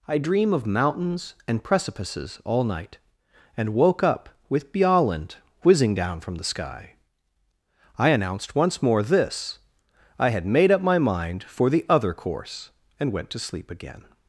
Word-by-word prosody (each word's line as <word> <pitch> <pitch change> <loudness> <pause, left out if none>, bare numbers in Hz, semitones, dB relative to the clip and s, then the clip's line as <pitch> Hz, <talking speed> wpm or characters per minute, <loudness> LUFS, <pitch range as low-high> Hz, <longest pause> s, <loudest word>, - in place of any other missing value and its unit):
I 150 - 0
dream 195 +8 +1
of 145 -9 -1
mountains 160 - -1
and 115 -1 -2
precipices 155 - -3
all 120 +3 0
night, 100 -9 -6 0.6
and 110 -1 -3
woke 180 - +4
up 180 - +1 0.2
with 140 0 -2
Bjaaland 180 - +2 0.3
whizzing 135 - +6
down 90 -3 -4
from 90 +1 -10
the 80 - -11
sky. - - -6 1.0
I - - +5
announced 100 +6 -1
once 170 +3 +1
more 115 -5 +3
this 105 - 0 0.6
I 125 - +3
had 105 -6 -3
made 165 - +5
up 190 -1 +5
my 185 -1 +3
mind 95 - -1
for 125 0 0
the 165 +3 +1
other 115 - +3
course, - - -9 0.3
and - - -1
went - - -6
to - - -6
sleep - - -8
again. - - -15
130 Hz, 160 wpm, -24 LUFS, -, 1.0 s, whizzing